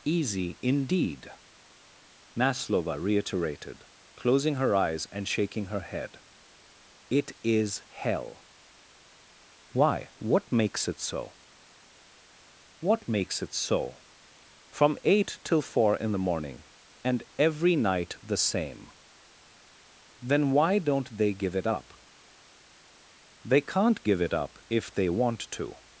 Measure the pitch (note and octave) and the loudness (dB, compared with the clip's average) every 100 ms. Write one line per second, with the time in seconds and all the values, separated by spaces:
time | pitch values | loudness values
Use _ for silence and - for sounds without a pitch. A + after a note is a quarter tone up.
0 | D3 E3+ C3 G2 F2+ D#2 B2 C#3+ C3 F#3 | 0 0 0 -2 -4 -2 0 0 0 0
1 | G#2+ C#2 - - - - - - - - | 0 -4 -14 -20 -20 -20 -20 -20 -20 -20
2 | - - - A#2 C3 B2+ - G2 E2 D2 | -20 -20 -10 0 0 0 -2 -2 0 -4
3 | F#2 G#2 - F#2+ D#2+ C#2+ - A#1 - - | 0 0 0 -2 -4 -4 -12 -14 -20 -20
4 | - - A#2+ C3+ D3+ C3+ C3 G2 F2 E2 | -20 -4 0 2 0 0 0 2 0 -2
5 | - G2+ G2 - G2+ A2 F#2+ G2+ - F2 | -6 -8 -4 -2 -2 -4 -4 -6 -6 -8
6 | C2 - - - - - - - - - | -8 -14 -20 -20 -20 -20 -20 -20 -20 -20
7 | - C#3 - - A2+ A2 G#2+ - - - | -2 -2 -2 -4 2 2 2 -4 -12 -6
8 | B2 F2 A#1 - - - - - - - | -4 -2 -6 -14 -20 -20 -20 -20 -20 -20
9 | - - - - - - - B2 D3+ E2+ | -20 -20 -20 -20 -20 -20 -4 2 4 2
10 | - - A2 E3+ - A#2+ G#2+ - - E2+ | -6 -8 0 0 2 2 2 0 -4 -4
11 | - D2 A1 - - - - - - - | -6 -6 -8 -14 -20 -20 -20 -20 -20 -20
12 | - - - - - - - - E3+ A3 | -20 -20 -20 -20 -20 -20 -20 -4 0 0
13 | - G#2+ F#2 - F2 - - F#2+ C2 B1+ | 0 -2 0 -4 -6 -6 0 0 0 -10
14 | - - - - - - - - D3 - | -20 -20 -20 -20 -20 -20 -20 2 2 4
15 | - C#3 G2+ - - D#3+ - C3 A2 G#2 | 2 2 0 -6 0 0 2 2 2 2
16 | A2 G2 F#2+ E2 D2 A#1 - - - - | 0 0 0 0 -4 -10 -18 -20 -20 -6
17 | C3 B2 - - D#3 D3+ F3 E3 G#2 F2+ | -2 -2 -4 0 0 2 2 4 2 2
18 | F2 - G#2+ G2+ - G2 D2+ A1+ G#1 - | -2 -8 -4 0 0 -2 -4 -10 -18 -20
19 | - - - - - - - - - - | -20 -20 -20 -20 -20 -20 -20 -20 -20 -20
20 | - - B2 C#3+ C#3+ C3+ E3 G3+ D3 C#3 | -20 -12 0 2 4 4 4 2 2 0
21 | C3 G#2+ G#2 G2 F#2+ F#2 G#2+ F#2+ - - | -2 0 0 2 -2 0 0 -2 -6 -20
22 | - - - - - - - - - - | -20 -20 -20 -20 -20 -20 -20 -20 -20 -20
23 | - - - - A2+ C3+ - F#3+ A3+ A3 | -20 -20 -20 -18 2 2 2 2 2 2
24 | G#2+ F#2 E2+ E2 C#2+ - - A2+ - - | 0 2 2 0 -4 -10 -4 -4 -2 -2
25 | F#2 F#2 A#2+ A2+ - - D2+ - - - | 0 2 0 -2 -10 -8 -8 -10 -20 -20